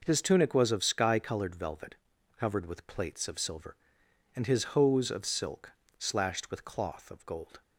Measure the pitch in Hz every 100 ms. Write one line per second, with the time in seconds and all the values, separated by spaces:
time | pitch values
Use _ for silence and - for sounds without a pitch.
0 | - 156 - 190 147 135 120 107 - -
1 | 113 113 - 110 95 87 85 78 - -
2 | _ _ _ _ 113 101 85 87 - -
3 | 85 - - 80 - 80 - _ _ _
4 | _ _ _ - 117 123 - 147 143 131
5 | 123 - - - 82 - - _ _ _
6 | - 107 95 92 - - - - 92 -
7 | - - - 82 80 - _